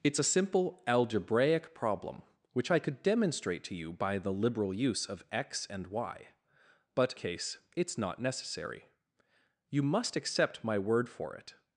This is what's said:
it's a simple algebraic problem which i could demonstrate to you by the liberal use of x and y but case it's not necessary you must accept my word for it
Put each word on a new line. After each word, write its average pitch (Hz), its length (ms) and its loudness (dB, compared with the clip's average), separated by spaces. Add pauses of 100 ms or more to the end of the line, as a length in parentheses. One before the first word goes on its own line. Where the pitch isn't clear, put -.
it's 147 160 2
a 147 60 2
simple 185 640 2
algebraic 123 840 2
problem - 480 -4 (320)
which 123 180 2
i 165 80 6
could 143 220 -4
demonstrate 180 640 0
to 98 100 -8
you 82 160 -6
by 98 260 0
the 95 140 -2
liberal 104 420 2
use 113 340 0
of 101 240 -10
x - 340 -6
and 95 220 -8
y 104 420 -8 (680)
but 127 180 4
case - 460 -6 (180)
it's 175 200 -2
not 95 220 -2
necessary 104 680 -6 (880)
you 143 120 0
must 175 340 0
accept - 480 -2
my 107 140 2
word 113 300 2
for - 260 -10
it - 200 -18 (220)